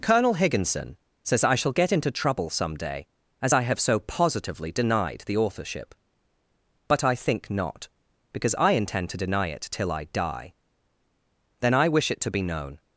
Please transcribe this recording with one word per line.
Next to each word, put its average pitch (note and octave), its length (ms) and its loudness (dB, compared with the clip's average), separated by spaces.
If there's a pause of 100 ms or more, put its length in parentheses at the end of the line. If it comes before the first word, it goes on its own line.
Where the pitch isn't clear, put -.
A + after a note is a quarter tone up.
Colonel A#3 320 4
Higginson C3 640 0 (260)
says A#2 200 2
I B2+ 120 4
shall C3+ 160 0
get F3 200 2
into D3+ 200 2
trouble C3 380 -2
some D#2 260 -2
day, C#2+ 320 -8 (340)
as C3 120 2
I C3+ 100 4
have B2 180 -2
so A2+ 200 2
positively F#2+ 720 -2
denied G#2+ 540 0
the G#2 120 0
authorship; F#2 560 -4 (920)
but D3 160 2
I B2+ 120 4
think - 340 -2
not, G2 400 -4 (440)
because A2 220 -2
I F#3 160 4
intend G2+ 380 0
to - 80 -8
deny F#2+ 300 0
it D2+ 220 -10
till F#2 220 -4
I D#2 140 -4
die. D#2 480 -4 (1040)
Then A#2+ 140 4
I D3 140 4
wish D#3 240 2
it - 100 -4
to G#2+ 100 -2
be G2 100 0
known. D2+ 380 -4 (160)